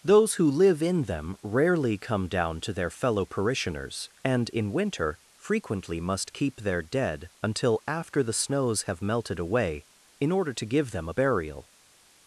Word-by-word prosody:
Those 210 +2 +7
who 165 -5 +5
live 175 +3 +6
in 170 -1 +2
them 90 - -6
rarely 130 - +3
come 100 -1 -3
down 85 -3 -1
to - - -4
their - - -2
fellow - - 0
parishioners - - -3
and 125 -4 +1
in 110 -3 -2
winter 200 - -1 0.2
frequently 105 - -3
must 95 +2 -2
keep 140 -4 -3
their 95 -4 -1
dead 90 +2 -3
until 110 +2 +1
after 155 -1 -1
the 110 -4 0
snows 130 -7 +1
have 100 -3 -5
melted 105 -3 -2
away 85 -4 0 0.3
in 145 +4 +1
order 185 -8 +1
to 115 - -4
give 140 +1 +1
them 80 0 -6
a - - -6
burial. 85 - 0
115 Hz, 165 wpm, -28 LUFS, 95-145 Hz, 0.3 s, Those